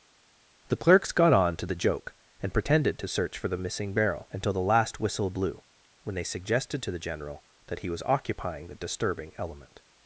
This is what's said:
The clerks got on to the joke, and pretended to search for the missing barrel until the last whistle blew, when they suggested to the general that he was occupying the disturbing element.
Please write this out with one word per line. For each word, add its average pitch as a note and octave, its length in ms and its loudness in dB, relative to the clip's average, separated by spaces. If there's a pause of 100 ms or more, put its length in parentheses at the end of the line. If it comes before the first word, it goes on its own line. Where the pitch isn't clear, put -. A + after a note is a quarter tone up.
(680)
The - 80 2
clerks - 360 6
got E3 200 6
on F2 260 6
to - 80 -4
the E2+ 100 -2
joke, E2+ 400 0 (260)
and - 100 -2
pretended B2 460 2
to F#2+ 100 -6
search - 300 -2
for - 80 -6
the F#2 100 0
missing F#2+ 380 -6
barrel G#2+ 380 0
until G2 200 -2
the F#2+ 60 0
last G#2+ 400 2
whistle G#2 320 -2
blew, F#2 320 -2 (400)
when G2 140 -6
they E2+ 80 -4
suggested G#2+ 580 -2
to - 80 -4
the F2 80 -6
general D2+ 460 -8 (240)
that F2+ 120 -6
he F2+ 100 -4
was E2 120 -4
occupying F2 640 -4
the D2+ 80 -12
disturbing E2+ 640 -6
element. D2+ 460 -12 (220)